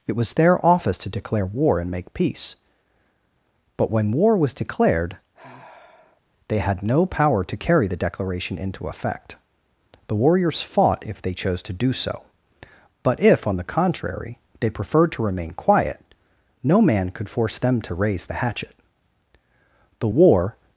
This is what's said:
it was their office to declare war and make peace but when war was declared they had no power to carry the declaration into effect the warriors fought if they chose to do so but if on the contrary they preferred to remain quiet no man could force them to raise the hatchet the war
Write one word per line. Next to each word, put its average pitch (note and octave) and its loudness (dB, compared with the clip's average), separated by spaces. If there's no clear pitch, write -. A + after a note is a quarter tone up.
it G#2+ -4
was A2+ -2
their E3 4
office E3+ 2
to - -10
declare G2 -2
war G#2+ 0
and F2 -4
make F2+ -8
peace - -4
but A2 0
when G#2+ 0
war G#3 2
was D3 0
declared F2 -2
they G#2+ 0
had F#2+ -2
no B2+ 2
power D3 0
to - -8
carry D#3 2
the F2 -4
declaration F#2 -4
into F2+ -6
effect - -8
the G#2+ -4
warriors E3 2
fought C3+ 0
if G#2 -10
they F#2 -4
chose F2+ -4
to - -10
do A#2+ 0
so - -6
but B2 2
if F#3+ 4
on G2 -2
the F2 -6
contrary - -4
they A2+ 0
preferred D#3 2
to - -4
remain F2 -4
quiet B2+ 0
no F3 4
man G#2 2
could G#2 -10
force A2+ -2
them B2 0
to F2+ -8
raise G2 -2
the - -8
hatchet - -6
the A2+ 0
war A2 4